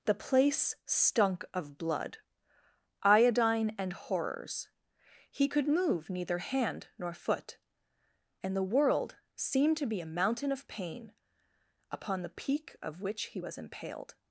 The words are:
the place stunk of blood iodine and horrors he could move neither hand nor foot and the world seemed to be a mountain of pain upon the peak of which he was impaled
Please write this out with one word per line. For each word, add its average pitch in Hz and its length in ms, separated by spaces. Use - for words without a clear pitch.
the - 100
place - 600
stunk - 680
of 147 240
blood 165 400
iodine 226 760
and 190 160
horrors - 760
he - 180
could 277 200
move 302 420
neither 180 300
hand 180 480
nor 175 160
foot - 440
and 190 140
the 190 80
world 196 540
seemed 302 420
to 311 80
be 214 160
a 156 40
mountain 202 460
of 269 160
pain - 460
upon 185 320
the 170 60
peak - 520
of 165 200
which 202 240
he - 180
was 160 180
impaled - 600